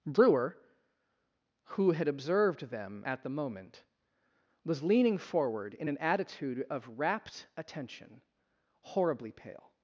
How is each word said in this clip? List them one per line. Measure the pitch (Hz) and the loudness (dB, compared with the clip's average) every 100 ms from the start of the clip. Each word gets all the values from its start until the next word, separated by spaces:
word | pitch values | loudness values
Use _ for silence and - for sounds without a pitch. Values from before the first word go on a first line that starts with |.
Brewer, | 156 143 247 139 131 - _ _ _ _ _ _ _ _ _ _ | 2 6 8 6 2 -6 _ _ _ _ _ _ _ _ _ _
who | _ - 190 | _ 2 2
had | 160 147 | 4 0
observed | 139 135 190 208 151 127 | -2 -2 2 2 0 -8
them | 113 98 104 | -8 -8 -8
at | 101 131 | -6 -6
the | - | -4
moment, | 143 143 98 92 - _ _ _ _ _ _ _ _ | -4 -6 -8 -14 -20 _ _ _ _ _ _ _ _
was | - 151 | -4 -2
leaning | 160 233 240 190 | 4 6 6 2
forward | - 170 135 110 104 | 0 0 0 -2 -6
in | - 156 | -6 -4
an | 139 | -2
attitude | 160 196 180 - 139 123 131 | 0 0 -2 -6 -6 -4 -4
of | 143 120 113 | -6 -8 -4
rapt | 156 208 - - - - | -2 -2 -8 -20 -16 -14
attention, | 160 156 123 - - 113 _ _ _ _ _ _ | -12 -12 -12 -14 -20 -20 _ _ _ _ _ _
horribly | - 196 175 127 113 | -4 0 0 0 -8
pale. | - 104 - - _ | -14 -16 -16 -20 _